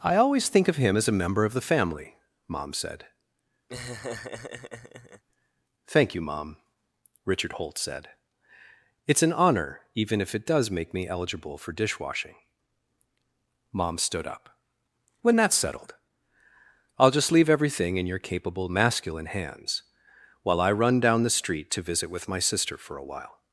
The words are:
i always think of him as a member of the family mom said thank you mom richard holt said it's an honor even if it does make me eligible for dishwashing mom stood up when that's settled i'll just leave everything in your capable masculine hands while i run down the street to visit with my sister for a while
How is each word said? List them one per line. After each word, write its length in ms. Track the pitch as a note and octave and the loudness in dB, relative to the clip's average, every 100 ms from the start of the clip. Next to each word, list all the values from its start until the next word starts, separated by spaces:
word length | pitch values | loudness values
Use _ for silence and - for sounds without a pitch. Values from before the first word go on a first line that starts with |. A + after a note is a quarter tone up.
i 120 | F3 | 2
always 340 | F#3 C4 C#4 - | 4 4 4 4
think 180 | G3 F#3 | 4 4
of 100 | D3+ | 4
him 200 | A#2 | 4
as 120 | G2+ A2 | 4 4
a 120 | G2+ | 2
member 220 | F2 G2 | 2 2
of 100 | G#2+ | 2
the 140 | B2+ - | 0 0
family 480 | D#3 F2+ D2+ C#2+ _ _ _ - | 2 2 -2 -12 _ _ _ -10
mom 260 | D#2 C#2+ | -8 -6
said 340 | - - D#2+ - _ _ _ _ _ _ B2 B2 A2+ B2+ A#2 - A2 B2+ A#2+ C3 A2+ - - - G2+ _ _ _ _ _ _ - | -8 -8 -12 -18 _ _ _ _ _ _ -14 -12 -10 -10 -10 -12 -14 -14 -16 -16 -18 -18 -20 -20 -20 _ _ _ _ _ _ 0
thank 280 | D#3 B2+ | 2 2
you 60 | F2+ | 0
mom 380 | D#2 D2+ D2+ D#2 _ _ _ _ _ _ | -6 -6 -10 -16 _ _ _ _ _ _
richard 300 | - F#2+ - | -4 -4 -4
holt 240 | - D#2 - | -8 -8 -6
said 320 | - C2+ C#2+ _ _ _ _ - - _ _ _ - | -8 -8 -14 _ _ _ _ -20 -20 _ _ _ 0
it's 160 | C#3+ | 4
an 100 | E3 | 4
honor 480 | - F3+ A2 C#2+ - _ | 4 4 4 -2 -12 _
even 260 | - G#2 G#2+ | -4 0 0
if 140 | F#2+ | 0
it 120 | G#2+ - | -4 0
does 240 | D#3 A2 | 2 2
make 220 | F2+ E2 | -2 -4
me 160 | F#2 F2+ | -6 -4
eligible 480 | F2+ F2+ F2 D2+ D2 | -4 -4 -6 -10 -12
for 160 | - | -10
dishwashing 600 | D#2+ G#2+ - C#2 - D#2+ - _ _ _ _ _ _ _ _ _ _ _ _ _ | -4 -4 -4 -6 -8 -10 -16 _ _ _ _ _ _ _ _ _ _ _ _ _
mom 240 | - E2+ E2 | -2 -2 -2
stood 300 | - F2 D2+ | -4 -4 -8
up 240 | - - _ _ _ _ _ _ _ | -12 -18 _ _ _ _ _ _ _
when 140 | A#3 A#3 | 2 4
that's 200 | G#3 - | 4 2
settled 380 | D#2 - - - _ _ _ _ _ _ _ _ _ - | -2 -6 -16 -20 _ _ _ _ _ _ _ _ _ 4
i'll 120 | C3 | 4
just 220 | C#3+ - | 6 4
leave 160 | E3 D#3 | 4 6
everything 480 | D3+ D3 - F2 F#2 | 4 2 0 0 0
in 100 | F2+ | -2
your 140 | F#2 | -6
capable 480 | - F2+ F#2+ F#2 F#2 | -6 -6 -4 -6 -2
masculine 580 | F#2 A#2 - - D#2+ D#2 | 2 2 2 -6 -8 -8
hands 580 | G2 D#2 - - - _ _ _ - - _ | -8 -8 -10 -10 -10 _ _ _ -20 -20 _
while 180 | G2 F2 | 0 2
i 100 | F2+ | 2
run 300 | G#2 A#2+ B2+ | 4 2 4
down 220 | A#2+ A2+ | 4 4
the 80 | A#2 | 2
street 400 | - - D#2 D2 | 0 -2 -6 -4
to 100 | - | -6
visit 280 | F2 E2+ E2 | -4 -4 -4
with 180 | F2 - | -8 -6
my 120 | F#2 | -2
sister 360 | - G#2+ - - | -2 -2 -4 -8
for 220 | - C#2+ | -12 -12
a 60 | |
while 360 | C2+ C#2 - - _ | -10 -12 -12 -20 _